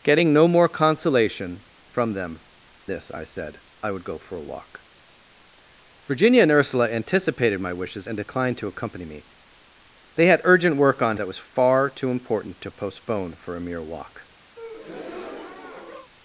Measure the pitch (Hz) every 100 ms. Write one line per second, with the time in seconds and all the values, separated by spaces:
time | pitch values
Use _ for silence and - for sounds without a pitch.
0 | - 147 170 147 170 175 170 - 156 156
1 | 170 131 107 - 92 90 - _ _ -
2 | 117 98 87 78 - _ _ _ - 85
3 | - 82 80 - 76 76 - _ 107 95
4 | 85 80 - 90 71 67 - - _ _
5 | _ _ _ _ _ _ _ - _ _
6 | - 127 214 247 160 147 135 127 117 113
7 | - 185 175 139 120 98 92 90 90 104
8 | 104 104 101 131 127 123 104 - 117 92
9 | 82 73 - _ _ - _ _ _ _
10 | _ - 175 165 180 180 175 143 139 123
11 | 117 104 95 - - - 127 131 135 -
12 | 131 123 123 110 - 92 98 - 101 -
13 | - 107 90 82 - 87 87 85 80 80
14 | 69 - - _ - - 453 440 - -
15 | 359 359 359 - - 370 - - 523 523
16 | 523 -